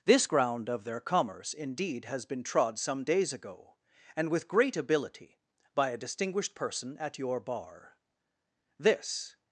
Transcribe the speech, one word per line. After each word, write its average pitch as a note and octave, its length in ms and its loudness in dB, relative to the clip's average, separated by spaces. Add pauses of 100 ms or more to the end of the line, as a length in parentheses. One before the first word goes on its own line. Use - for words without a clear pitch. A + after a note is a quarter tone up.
This B3 200 8
ground A#2+ 460 2
of A#2 160 -2
their A#2 160 -4
commerce A2 520 0
indeed C#3 520 -6
has B2 200 -6
been B2+ 180 -6
trod A#2 360 2
some C3+ 240 -4
days D#3+ 300 2
ago, - 420 -14 (400)
and D#3+ 160 0
with E3 160 0
great B3 300 4
ability, C#3 640 -2 (360)
by C3+ 140 2
a A#2+ 80 -4
distinguished F#3 580 -4
person C3 460 -6
at D3+ 180 -6
your B2+ 220 -2
bar. F#2+ 580 -10 (800)
This - 600 0 (140)